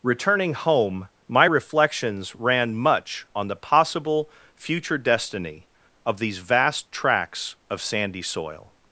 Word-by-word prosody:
Returning 165 +7 +1
home, 100 - 0 0.2
my - - +7
reflections 130 -11 +2
ran 120 -1 +1
much 115 - 0
on 100 -1 -4
the 100 - -6
possible 155 -1 +2 0.2
future 160 0 -3
destiny 105 - -2 0.4
of 115 -4 -2
these 105 -4 -3
vast 90 -1 +1
tracts - - -1
of - - -6
sandy 100 -4 -3
soil. 75 -2 -7
120 Hz, 120 wpm, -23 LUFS, 100-155 Hz, 0.4 s, my